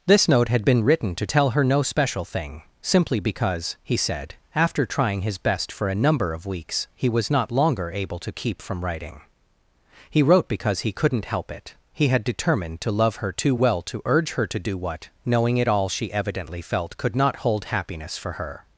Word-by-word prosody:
This 200 +1 +8
note 120 -7 +5
had 120 -3 +1
been 125 -4 +5
written 125 - +3
to 105 +4 -3
tell 140 +2 +3
her 140 +4 +3
no 140 +2 +4
special 130 - 0
thing; 75 0 -8 0.2
simply 170 - +3
because, 90 -4 -2
he - - -1
said, - - -2 0.2
after 165 +2 +2
trying 100 -9 -1
his 105 -3 -3
best - - -1
for 100 - -2
a 95 - -1
number 110 - +2
of 80 +3 -10
weeks, 95 -4 -3
he 125 - 0
was 115 -2 0
not 130 -5 +1
longer 125 - +1
able 95 -2 -5
to - - -7
keep - - -5
from 90 0 -6
writing. 85 -3 -7 0.9
He 150 - +4
wrote 175 +5 +6
because 100 -2 -1
he 110 - -2
couldn't 125 - 0
help - - -5
it. - - -13 0.2
He 150 - +2
had 130 -3 +2
determined 85 -8 -1
to 110 - -1
love 110 0 +2
her 100 -2 -4
too 140 - +2
well 120 -7 +2
to - - -7
urge 155 0 +2
her 115 -4 0
to 95 - -4
do 100 -4 -4
what, 90 -3 -7 0.2
knowing 120 0 +2
it 120 0 +2
all, 100 -3 +2
she - - -3
evidently 85 -1 -4
felt - - -4
could - - -2
not 140 +1 +2
hold 105 -6 -1
happiness 80 -4 -5
for - - -7
her. - - -8
110 Hz, 210 wpm, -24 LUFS, 95-135 Hz, 0.9 s, This